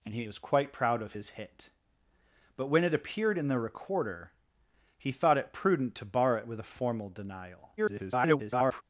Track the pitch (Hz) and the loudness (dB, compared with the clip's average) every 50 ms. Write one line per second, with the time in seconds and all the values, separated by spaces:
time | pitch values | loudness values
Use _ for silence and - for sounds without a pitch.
0 | _ 110 104 117 117 107 104 - - - - 139 143 143 - - 127 117 120 113 | _ -8 -8 -6 -6 -8 -10 -12 -2 2 2 2 2 0 -2 0 2 2 2 0
1 | 110 101 - 104 101 - - - 107 - _ - - - _ _ _ _ _ _ | -2 -8 -10 -10 -12 -10 -12 -12 -14 -14 _ -20 -20 -20 _ _ _ _ _ _
2 | _ _ _ _ _ _ _ _ _ _ _ - 131 139 147 160 175 175 156 151 | _ _ _ _ _ _ _ _ _ _ _ -8 -2 2 4 4 4 4 2 0
3 | - - - 208 220 220 208 175 151 143 135 123 113 110 - - - - 196 180 | -2 -4 -4 0 0 0 0 0 0 0 0 0 -2 -4 -6 -12 -8 -4 -2 -2
4 | 135 107 87 85 85 - _ _ _ _ _ _ _ _ _ _ _ _ _ _ | -2 -2 -6 -8 -12 -18 _ _ _ _ _ _ _ _ _ _ _ _ _ _
5 | - 131 123 - - 160 147 139 - - - - - 190 185 147 131 117 - - | -6 -6 -2 2 6 6 6 6 4 -2 -10 0 2 2 2 4 2 -2 -4 -8
6 | 113 101 92 123 127 131 120 110 107 117 117 107 104 - - - 127 120 117 110 | -12 -2 2 4 4 4 4 2 -2 -6 -10 -10 -10 -14 -8 -2 -2 -2 -2 -2
7 | 104 98 90 104 101 98 95 92 92 90 90 - - - _ - 214 208 - 104 | -6 -8 -8 -10 -10 -10 -10 -10 -12 -14 -16 -18 -20 -16 _ -2 0 0 0 -2
8 | 98 92 - - - 165 156 135 110 104 98 - 127 131 - - _ | -4 -2 0 2 4 4 2 2 0 -2 2 4 4 2 2 0 _